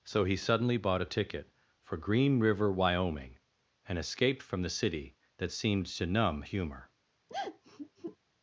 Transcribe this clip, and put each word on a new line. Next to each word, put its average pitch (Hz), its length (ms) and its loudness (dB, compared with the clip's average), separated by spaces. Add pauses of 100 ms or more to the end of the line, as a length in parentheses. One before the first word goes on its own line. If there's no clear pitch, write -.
So 107 200 2
he 95 120 4
suddenly 120 420 2
bought 95 240 0
a 90 100 -4
ticket 82 380 -4 (300)
for - 180 -8
Green 120 420 2
River, 107 320 4
Wyoming, 87 680 2 (500)
and 90 120 -2
escaped 131 420 0
from 92 200 -6
the 87 80 -2
city 82 460 -4 (220)
that - 140 -4
seemed 101 360 0
to - 180 -4
numb 92 400 0
humor. 80 440 -6 (1500)